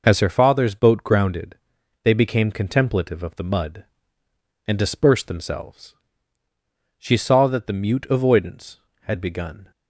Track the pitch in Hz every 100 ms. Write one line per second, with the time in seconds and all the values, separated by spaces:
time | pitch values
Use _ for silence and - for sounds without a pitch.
0 | 117 104 95 - 131 135 120 98 117 117
1 | - 104 98 90 - - _ _ _ _
2 | 117 110 113 113 107 - 98 135 131 98
3 | 87 80 87 - 90 95 80 90 - _
4 | _ _ _ _ _ _ - 104 101 -
5 | 143 135 - 85 - 80 - _ - _
6 | _ _ _ _ _ _ _ _ _ _
7 | - 120 - 131 135 127 - 98 101 120
8 | - 131 127 117 87 - - - _ _
9 | - 101 95 87 85 98 95 _